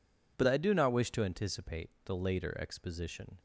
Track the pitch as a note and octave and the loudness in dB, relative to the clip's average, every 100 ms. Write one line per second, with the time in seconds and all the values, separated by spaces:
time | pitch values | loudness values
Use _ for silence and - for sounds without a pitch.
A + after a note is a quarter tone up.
0 | _ _ _ - C3+ C#3 F#3 F#3+ C3+ A#2+ | _ _ _ 2 4 4 4 4 4 4
1 | A#2+ - G2 - G2+ - - D#2+ - _ | 2 0 -2 0 -4 -4 -6 -8 -8 _
2 | - F#2 F#2 F#2 E2+ E2 - - - E2+ | -6 -2 0 0 -2 -6 -8 -8 -8 -6
3 | E2+ - - F#2 | -6 -8 -14 -14